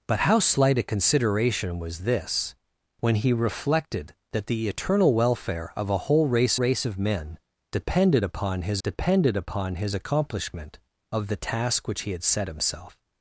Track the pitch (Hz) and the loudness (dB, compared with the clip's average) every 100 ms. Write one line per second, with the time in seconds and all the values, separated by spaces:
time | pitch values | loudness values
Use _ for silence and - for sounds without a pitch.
0 | - 107 143 220 - - 135 127 - 104 | -2 0 4 4 2 4 4 2 0 0
1 | - 147 117 101 120 - 92 87 85 82 | 2 2 2 2 0 0 -4 -4 -6 -4
2 | 98 117 - - - - _ _ _ _ | -2 -2 -2 -6 -6 -12 _ _ _ _
3 | 117 110 127 120 117 - 139 156 - 98 | 0 2 2 2 0 -2 0 0 -2 -8
4 | 78 - _ 110 - 117 110 - - 202 | -8 -18 _ -6 -2 -2 -2 -4 0 4
5 | 175 113 120 120 - 85 82 - 101 98 | 4 6 2 2 -2 -4 -6 -6 -2 -2
6 | - 151 151 120 120 - 127 127 123 98 | 2 2 4 4 4 2 0 0 -2 -2
7 | 101 98 78 82 _ _ _ 98 - 175 | 0 -2 -4 -14 _ _ _ -4 0 4
8 | 190 135 98 - 98 92 87 101 104 - | 4 4 2 -2 -4 -2 -2 -2 -4 -2
9 | - 196 143 98 - 101 92 87 104 98 | 2 4 4 0 -4 -4 -4 -2 -2 -4
10 | - 151 147 98 - 82 73 - _ _ | -2 -2 0 -4 -6 -8 -12 -16 _ _
11 | _ 110 104 107 - 113 123 - - 104 | _ -4 -2 -4 -4 -2 -2 -2 -4 -6
12 | 107 90 - 107 95 78 - - - - | -6 -4 -2 -2 -4 -4 -6 -6 -16 -20
13 | _ _ | _ _